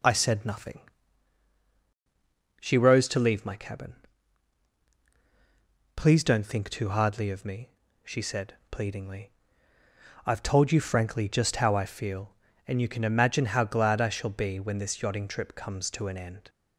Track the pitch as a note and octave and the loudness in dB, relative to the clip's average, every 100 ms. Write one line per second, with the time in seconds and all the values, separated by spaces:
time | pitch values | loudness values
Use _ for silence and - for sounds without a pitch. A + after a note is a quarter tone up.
0 | B2+ A2 - G#2+ A2 G2 - - - _ | 4 2 0 0 -2 -8 -12 -16 -20 _
1 | _ _ _ _ _ _ _ _ _ _ | _ _ _ _ _ _ _ _ _ _
2 | _ _ _ _ _ _ - B2+ B2+ C3 | _ _ _ _ _ _ 0 6 8 8
3 | B2+ C3 A#2 G#2+ G#2 F#2+ - - - - | 6 2 2 0 -6 -12 -12 -14 -14 -18
4 | _ _ _ _ _ _ _ _ _ _ | _ _ _ _ _ _ _ _ _ _
5 | _ _ _ _ _ _ _ _ _ - | _ _ _ _ _ _ _ _ _ 0
6 | D#3 D#3+ D#3 A2 G2+ A2+ G2+ - G#2+ G#2 | 4 4 4 2 0 -4 -6 -6 -2 0
7 | G#2+ G#2 G#2 F#2+ G2+ G2 B2+ _ _ _ | 0 0 -6 -6 -10 -12 -16 _ _ _
8 | - - - G#2 G2 - _ - G2+ G2 | -10 -8 -6 -6 -8 -16 _ -6 -6 -6
9 | F#2+ F#2+ G2+ _ _ _ _ _ _ _ | -10 -12 -16 _ _ _ _ _ _ _
10 | - - - A2+ - C#3+ C#3+ D#3+ - A#2 | -20 -8 -4 -2 4 4 6 2 2 0
11 | A2 - G#2 - A2+ - A#2 G2+ G2 - | 0 -2 -2 0 0 2 2 2 -2 -8
12 | G2+ F#2+ G2+ _ _ _ - B2+ A#2+ A#2+ | -8 -8 -12 _ _ _ -6 -2 -2 -2
13 | A2 A2+ B2 D3+ A#2+ B2 G#2+ A#2 G#2+ G#2+ | 0 4 4 2 0 0 0 2 2 2
14 | A2+ - A2+ G2+ G2+ F#2+ G2+ G2+ G2+ - | 0 -2 -6 -4 -4 -4 -6 -4 -4 -4
15 | G#2+ G#2 G2+ - G#2 - - F#2+ - - | -4 -4 -6 -6 -8 -10 -10 -6 -8 -6
16 | G2+ F#2+ F2+ F#2+ - _ _ | -6 -6 -12 -14 -20 _ _